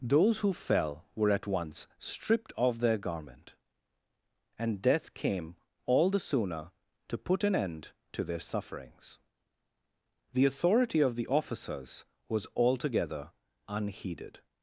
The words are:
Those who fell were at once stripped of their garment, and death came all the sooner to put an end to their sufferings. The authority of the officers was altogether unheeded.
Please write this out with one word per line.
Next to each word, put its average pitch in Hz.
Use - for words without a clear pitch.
Those 156
who 202
fell 80
were 107
at 101
once 87
stripped -
of 120
their 113
garment, 78
and 110
death 131
came 87
all 147
the 196
sooner 87
to 113
put -
an 202
end 85
to -
their 82
sufferings. -
The 127
authority 175
of 127
the 117
officers -
was 110
altogether 107
unheeded. 101